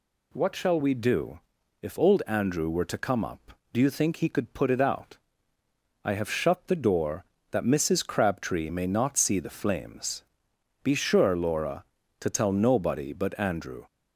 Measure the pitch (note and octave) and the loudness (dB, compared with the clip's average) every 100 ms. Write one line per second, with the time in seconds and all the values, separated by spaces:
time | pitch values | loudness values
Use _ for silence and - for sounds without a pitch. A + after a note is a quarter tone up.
0 | _ _ _ - F3+ - F#3+ E3 C#3 B2+ | _ _ _ -2 -2 0 0 2 2 2
1 | A#2 F#2+ B1 D#2 _ _ _ _ G2 - | 2 2 -2 -12 _ _ _ _ -12 2
2 | E3 G3+ - A2 G2 E2+ D#2+ E2 E2+ - | 4 4 2 0 0 0 -2 0 -2 -4
3 | - B2 C#2+ A#1 - - _ A#2 C#3 - | -2 -2 -2 -8 -20 -20 _ 0 0 2
4 | D#3 D#3+ D#3+ - A#2+ - C3 B2+ C3+ - | -2 0 -2 -2 -4 -2 0 2 2 0
5 | - - _ _ _ _ _ _ _ _ | -8 -20 _ _ _ _ _ _ _ _
6 | - G2+ G#2+ - E3+ F3+ - F3+ A2+ F2 | -4 -4 -4 0 2 0 -2 0 2 2
7 | D2+ E2 - _ _ G#2 F#2+ D3+ - F3+ | 0 -6 -12 _ _ -2 2 2 2 0
8 | - - G#2+ F#2+ - F2 D#2 F2 F#2 G2+ | 0 2 2 2 -4 -4 -2 -4 0 0
9 | C3+ - - F#2+ D2 - G#2 E2+ A1+ - | 0 0 0 -2 -4 -4 -2 -2 -6 -10
10 | - - _ _ _ _ _ _ C3+ C#3 | -10 -10 _ _ _ _ _ _ -2 -2
11 | - G3+ A#2 F2 E2+ D#2+ D2+ C#2+ - _ | 2 4 4 2 0 0 -4 -8 -14 _
12 | _ _ - - G#2 G2 A#2 B2+ E2+ C#2+ | _ _ -6 0 0 4 4 4 0 -4
13 | C#2 E2 G2 - G2 E2+ D2 B1 - _ | -8 -6 -6 -2 -2 -2 -6 -14 -16 _
14 | _ | _